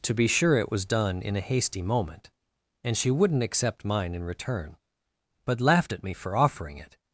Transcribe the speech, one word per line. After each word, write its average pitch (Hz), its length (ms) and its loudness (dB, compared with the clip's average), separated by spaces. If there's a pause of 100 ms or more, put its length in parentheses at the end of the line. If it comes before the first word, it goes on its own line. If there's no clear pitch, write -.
To 117 120 -2
be 117 100 4
sure 160 300 4
it 110 160 2
was 95 160 -2
done 98 340 0
in 104 140 -4
a 98 120 -4
hasty 120 360 -2
moment, 92 480 -4 (520)
and 117 140 -2
she 127 140 2
wouldn't 151 320 4
accept - 420 -2
mine 98 300 0
in 87 80 -6
return, 87 540 -6 (680)
but 120 160 -2
laughed 156 320 4
at 92 120 -6
me 95 100 -4
for 95 240 -6
offering 82 400 0
it. - 180 -16 (180)